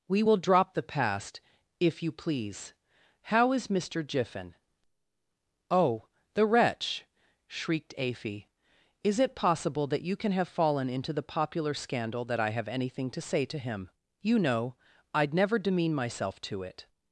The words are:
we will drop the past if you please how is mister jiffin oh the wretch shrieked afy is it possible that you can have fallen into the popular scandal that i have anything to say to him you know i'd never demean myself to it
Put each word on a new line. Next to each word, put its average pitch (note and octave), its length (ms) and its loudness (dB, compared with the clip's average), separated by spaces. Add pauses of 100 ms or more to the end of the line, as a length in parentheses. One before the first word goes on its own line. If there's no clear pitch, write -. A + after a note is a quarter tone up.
we G3+ 160 2
will A3 160 6
drop F3+ 380 4
the D#3 80 -2
past G#2+ 580 -2 (400)
if E3+ 200 2
you D#3+ 120 -2
please A#2 600 -6 (500)
how A#3+ 280 4
is C4 180 -2
mister F3+ 320 -2
jiffin A2 540 -4 (1120)
oh D3+ 380 2 (280)
the G#3+ 100 4
wretch G#3+ 600 2 (440)
shrieked - 480 -4
afy A#2 500 -4 (560)
is G3+ 160 0
it C4 160 2
possible D3+ 520 0
that C#3+ 160 -2
you F3 120 -2
can G3+ 160 -2
have F#3 160 0
fallen D3 420 0
into C3 260 -4
the D3 100 -2
popular D3+ 500 -2
scandal A#2+ 520 -6
that A#2 140 -2
i G#2+ 120 2
have A2 160 -4
anything B2+ 420 -4
to D#3+ 120 -8
say D#3+ 260 0
to - 100 -10
him A2 320 -6 (320)
you A3+ 160 2
know B2+ 380 2 (400)
i'd D3+ 180 2
never G3 240 2
demean E3+ 380 0
myself A#2 460 -4
to G2 200 -6
it F#2 240 -12 (260)